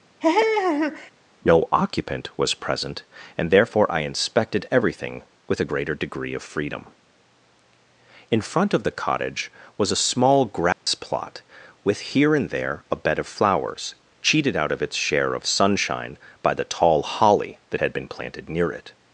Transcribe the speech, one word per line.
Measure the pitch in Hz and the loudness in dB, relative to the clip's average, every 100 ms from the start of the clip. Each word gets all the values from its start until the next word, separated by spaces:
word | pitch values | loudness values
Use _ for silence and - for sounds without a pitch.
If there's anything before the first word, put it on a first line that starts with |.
| _ _ 330 370 440 427 370 294 302 - - _ _ _ | _ _ 2 4 2 2 0 0 -2 -6 -20 _ _ _
No | - 82 - | 4 4 4
occupant | - 196 - - 67 - - | 0 0 -4 -6 -8 -8 -2
was | 69 | -2
present, | - - 67 69 - - - - - | -2 -4 -4 -4 -10 -14 -20 -12 -6
and | 82 | 4
therefore | 95 117 107 104 | 6 6 2 2
I | 82 | 0
inspected | 73 69 - - 110 104 - | -4 -4 -2 0 0 -4 0
everything | 131 104 - 62 62 - _ _ | 2 2 -2 -10 -10 -16 _ _
with | 95 | -2
a | 71 | -2
greater | 69 71 | -2 -4
degree | 78 78 69 65 | -4 -6 -6 -8
of | 65 | -8
freedom. | - 78 73 - - _ _ _ _ _ _ _ _ _ _ _ _ - _ | -8 -6 -6 -8 -14 _ _ _ _ _ _ _ _ _ _ _ _ -20 _
In | 113 | -2
front | - 160 202 | 0 0 0
of | 151 | 0
the | 95 | -2
cottage | - - 64 65 65 - - - - | -4 -4 -2 -4 -8 -12 -14 -20 -4
was | 98 | -2
a | 92 | 0
small | - 123 127 139 | -2 2 4 4
grass | 120 - 85 92 - | 2 0 -2 0 -4
plot, | - - 64 - - _ - - _ | -6 -4 -6 -6 -14 _ -20 -20 _
with | 95 - | -2 -2
here | - 135 147 151 | -2 2 2 2
and | 92 | -2
there | 65 65 73 _ | -4 -4 -6 _
a | |
bed | - 76 78 | -2 0 0
of | 76 | -4
flowers, | - 107 87 60 - - - _ _ | 2 2 2 -2 -8 -12 -14 _ _
cheated | - 151 139 | 2 2 2
out | 85 76 | 0 0
of | 71 | -2
its | 73 | -2
share | - - 73 67 | -2 0 2 0
of | 64 | -2
sunshine | - - 98 101 - 64 60 69 - - | -4 2 4 4 0 -4 -6 -14 -20 -2
by | 73 | -2
the | 71 | 0
tall | - - 85 78 | -6 2 4 4
holly | - - 107 95 - - _ | 0 2 4 4 0 -12 _
that | - | -4
had | 71 | -2
been | 69 67 | -4 -10
planted | - 62 78 - | -12 -12 -12 -6
near | 82 82 | -2 -2
it. | - - _ _ | -4 -14 _ _